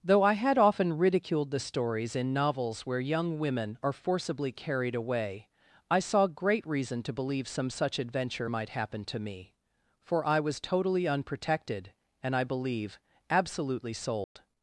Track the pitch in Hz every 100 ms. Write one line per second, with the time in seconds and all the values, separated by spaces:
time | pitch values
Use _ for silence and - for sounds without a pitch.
0 | 175 202 196 208 262 269 208 208 180 156
1 | 185 180 - 160 143 135 - 139 120 110
2 | 117 131 127 135 147 135 120 110 - 127
3 | 135 160 170 156 151 127 107 117 143 135
4 | - 180 - 135 139 - - 131 123 120
5 | 117 120 107 98 - _ _ _ _ 180
6 | - 208 196 147 185 214 156 147 127 120
7 | 117 120 131 135 127 - 131 - 143 -
8 | 123 131 127 - 117 113 110 127 110 110
9 | 101 117 107 92 92 _ _ _ _ _
10 | - 170 151 156 151 139 - 185 190 185
11 | 170 143 - 135 - 156 - 101 95 _
12 | _ _ 131 131 127 131 131 117 104 -
13 | _ _ _ 175 180 - 139 127 117 110
14 | - 113 95 - _ _